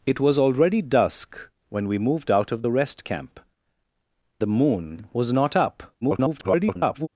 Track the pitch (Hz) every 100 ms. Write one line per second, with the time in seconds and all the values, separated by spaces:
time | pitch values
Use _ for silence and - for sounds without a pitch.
0 | - 131 139 143 135 127 170 220 147 127
1 | 90 - - - - _ _ 104 101 101
2 | 113 156 - 101 104 113 117 123 143 -
3 | - 82 67 - _ _ _ _ _ _
4 | _ _ _ _ 104 110 147 101 80 82
5 | 107 120 120 131 143 190 120 - - _
6 | 127 98 131 151 - 170 214 180 147 127
7 | 160